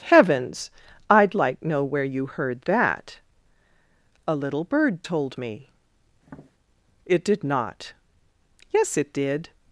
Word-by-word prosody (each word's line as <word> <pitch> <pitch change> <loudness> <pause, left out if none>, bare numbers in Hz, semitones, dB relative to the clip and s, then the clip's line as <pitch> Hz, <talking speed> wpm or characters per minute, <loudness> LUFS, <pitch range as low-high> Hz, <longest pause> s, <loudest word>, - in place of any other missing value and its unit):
Heavens, 330 -3 +5 0.4
I'd 205 -2 +7
like 130 -11 0
know 150 -3 -1
where 140 0 -2
you 135 0 -4
heard 130 -3 -5
that." - - 0 1.1
"A 160 - 0
little 145 +1 -4
bird 280 - 0
told 140 -7 -4
me." 115 - -10 1.4
"It 175 -2 +2
did 205 0 +1
not." 140 -1 -4 0.8
"Yes 425 0 +2
it 145 -1 -1
did." 140 +3 -3
145 Hz, 115 wpm, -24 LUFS, 140-185 Hz, 1.4 s, I'd